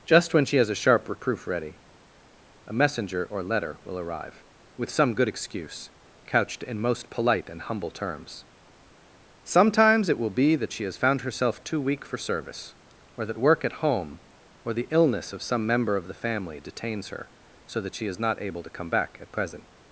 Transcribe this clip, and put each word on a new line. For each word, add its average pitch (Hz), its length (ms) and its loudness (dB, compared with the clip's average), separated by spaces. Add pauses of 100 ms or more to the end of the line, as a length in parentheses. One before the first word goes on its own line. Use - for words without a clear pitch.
Just 170 280 6
when 147 120 6
she 143 120 2
has 117 120 4
a 104 60 0
sharp 120 320 4
reproof 104 380 -4
ready, 80 340 -4 (880)
a 107 80 -10
messenger 107 560 0
or 98 140 -4
letter 90 420 -2
will 92 140 -6
arrive, 85 440 -8 (320)
with 120 140 -4
some 131 240 2
good 117 140 2
excuse, - 640 -8 (340)
couched - 380 0
in 110 160 -6
most 117 320 -2
polite 117 360 0
and 85 140 -12
humble 95 300 -6
terms. 78 520 -8 (1000)
Sometimes 220 680 6
it 143 80 2
will 113 140 -2
be 143 240 4
that 120 160 -4
she - 120 -6
has 95 140 -4
found 135 240 2
herself 123 420 -2
too 160 160 -4
weak 139 240 -2
for - 140 -8
service, - 560 -6 (420)
or 113 100 -6
that 110 120 -6
work 147 260 2
at - 200 -4
home, 87 360 0 (460)
or 117 80 -4
the 120 160 -4
illness 147 420 2
of 95 120 -10
some 117 220 0
member 113 300 2
of 90 120 -4
the 87 60 -10
family, 98 460 -6
detains 110 500 -8
her, - 200 -10 (380)
so - 120 -4
that 95 160 -6
she 110 120 -4
is 95 120 -4
not 113 220 0
able 87 220 -6
to - 60 -14
come 85 200 -8
back 98 320 0
at - 100 -16
present. - 340 -4 (260)